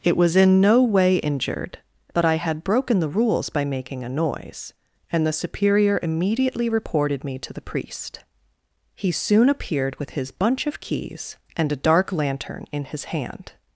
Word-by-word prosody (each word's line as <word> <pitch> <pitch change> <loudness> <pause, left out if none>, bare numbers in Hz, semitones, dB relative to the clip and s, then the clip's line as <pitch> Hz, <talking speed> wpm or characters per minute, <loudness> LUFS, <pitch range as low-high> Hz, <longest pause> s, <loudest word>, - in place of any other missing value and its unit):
It 175 - +3
was 175 0 +4
in 190 0 +7
no 210 +6 +6
way 190 -6 +4
injured, 145 -5 -3 0.3
but 170 -1 +2
I 160 -1 +4
had 160 -1 -3
broken 235 +2 +2
the 160 -3 -1
rules 220 +7 +1
by 145 -2 -1
making 130 -2 -5
a 120 - -7
noise, 155 +3 -4 0.4
and 165 -2 +1
the 155 - 0
Superior 200 +5 +2
immediately 225 +9 0
reported 145 - -1
me 135 -2 -5
to - - -9
the - - -10
priest. - - -7 0.8
He 190 -3 -1
soon 215 - +4
appeared 140 - -2
with 145 - -7
his 135 -2 -5
bunch 245 +9 0
of 295 - -4
keys - - -7 0.2
and 155 -3 0
a - - +1
dark 160 +8 +3
lantern 145 -6 -4
in 145 -1 -4
his 145 +1 -8
hand. - - -7
170 Hz, 175 wpm, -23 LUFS, 145-205 Hz, 0.8 s, in